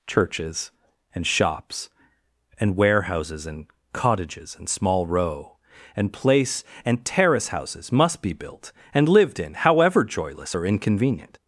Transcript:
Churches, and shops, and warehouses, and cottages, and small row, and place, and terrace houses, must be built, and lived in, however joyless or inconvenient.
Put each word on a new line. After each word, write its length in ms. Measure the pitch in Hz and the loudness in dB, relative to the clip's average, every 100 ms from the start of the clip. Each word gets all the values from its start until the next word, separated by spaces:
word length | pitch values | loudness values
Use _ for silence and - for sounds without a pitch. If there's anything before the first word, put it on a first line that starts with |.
| - | 0
Churches, 640 | - 87 - 80 85 - _ _ _ _ | 0 0 -2 -8 -8 -12 _ _ _ _
and 120 | 90 | -6
shops, 640 | 82 - 90 78 _ - - _ _ _ _ _ _ - | -4 0 0 0 _ -14 -14 _ _ _ _ _ _ -2
and 160 | 107 | -2
warehouses, 720 | 92 101 104 87 85 78 78 | 4 4 4 0 -4 -4 -8
and 220 | 78 76 76 _ _ | -10 -12 -14 _ _
cottages, 600 | - 123 104 85 - - - | -2 0 0 -4 -10 -16 -14
and 120 | 90 | -8
small 360 | - 98 92 | -2 0 0
row, 520 | 85 87 87 73 - _ _ - - | 0 0 0 -4 -12 _ _ -20 -12
and 180 | - 101 | -4 -4
place, 500 | - 131 139 127 - - - | 0 2 4 2 -6 -12 -8
and 200 | 120 120 | -2 -2
terrace 440 | - - 185 127 - | 0 2 2 2 -2
houses, 420 | 80 69 - - | -6 -8 -14 -2
must 300 | 123 165 - | 2 2 0
be 120 | 98 | -6
built, 380 | 78 - - - _ - | -6 -12 -14 -20 _ -2
and 140 | 143 151 | 2 6
lived 320 | 208 180 - | 6 4 -2
in, 140 | 78 | -8
however 500 | - 160 160 175 185 | 0 4 6 4 4
joyless 520 | 107 - 78 67 71 | 0 -4 -6 -10 -6
or 120 | 90 | -2
inconvenient. 720 | 90 104 - 101 127 104 - - | 0 0 2 2 2 0 -8 -20